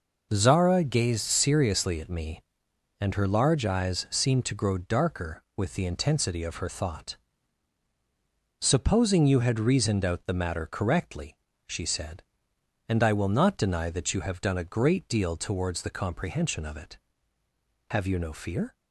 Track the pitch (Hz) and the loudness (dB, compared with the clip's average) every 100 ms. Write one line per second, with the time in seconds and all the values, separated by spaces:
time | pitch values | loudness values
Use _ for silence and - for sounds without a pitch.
0 | _ _ _ 104 113 156 180 185 147 120 | _ _ _ 4 6 6 6 4 2 2
1 | 120 113 - - - 151 123 92 95 80 | 2 0 0 0 2 4 2 2 0 -4
2 | 85 87 78 80 _ _ _ _ _ _ | -4 -6 -6 -10 _ _ _ _ _ _
3 | 101 98 98 107 139 160 107 92 92 90 | -2 0 0 2 2 2 0 0 -2 -4
4 | - - 135 131 - 101 101 95 90 113 | -4 -2 2 0 0 -2 -2 -2 -2 0
5 | 165 - 82 82 _ - 95 - 90 87 | 0 -2 -10 -12 _ -6 -4 -2 -4 -2
6 | - 151 - 85 82 - 87 - 95 78 | 0 0 -2 -4 -6 -6 -8 -4 -6 -6
7 | - - _ _ _ _ _ _ _ _ | -14 -18 _ _ _ _ _ _ _ _
8 | _ _ _ _ _ _ - 135 - 220 | _ _ _ _ _ _ 0 2 4 2
9 | 226 190 143 135 120 110 110 135 113 104 | 4 4 6 4 2 0 2 2 2 0
10 | 90 87 - 90 85 82 82 - 104 175 | 0 -2 -2 -2 -2 -4 -6 -2 0 0
11 | - - 71 _ _ _ - - 85 - | -2 -14 -14 _ _ _ -12 -8 -6 -6
12 | 78 82 _ _ _ _ _ _ - 117 | -8 -14 _ _ _ _ _ _ -2 2
13 | 113 104 98 107 190 - 101 85 85 90 | 4 2 2 4 2 2 0 0 -2 -4
14 | - 98 98 92 101 90 82 113 135 185 | -4 -4 -4 -4 -2 -2 -4 0 2 0
15 | - 113 87 82 - 95 92 85 - - | -2 -2 0 -4 -4 -2 -2 -4 -8 -6
16 | 92 - 92 135 170 - 76 78 - - | -6 -4 -6 -2 -2 -4 -8 -10 -14 -20
17 | _ _ _ _ _ _ _ _ _ 107 | _ _ _ _ _ _ _ _ _ -4
18 | 92 90 82 76 - 95 233 _ _ | -2 -4 -4 -8 -8 -6 -6 _ _